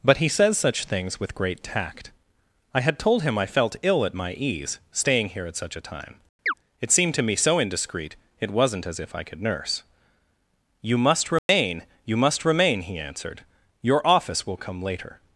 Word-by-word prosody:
But 135 +2 +7
he 160 +2 +2
says 205 +6 +4
such - - +1
things 95 -1 -4
with 100 - -7
great 90 -4 -4
tact. - - -6 0.6
I 130 - +2
had 150 +3 +1
told 220 +6 +2
him 135 -9 0
I 100 - +1
felt 100 +3 +1
ill 195 +1 +3
at - - -4
my 90 0 -6
ease, 120 - -4
staying 125 -7 +2
here 90 0 -8
at 85 - -8
such - - -7
a - - -12
time; - - -13 0.7
it - - -6
seemed 175 -3 +7
to 145 - +2
me 105 -3 0
so 165 +3 +4
indiscreet 85 - -3 0.2
it - - -3
wasn't 105 -6 +1
as 85 - -7
if - - -11
I - - -6
could - - -15
nurse. - - -2 1.0
'You 120 +3 0
must 145 +8 +3
remain, 165 - +3 0.2
you 110 0 -1
must 145 +5 +2
remain,' 160 - +4
he 90 +1 -9
answered; 75 -3 -9 0.4
'your 135 +5 +3
office 180 0 +3
will 95 -2 -6
come 90 0 -10
later. 95 -1 -8
115 Hz, 195 wpm, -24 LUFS, -, 1.0 s, But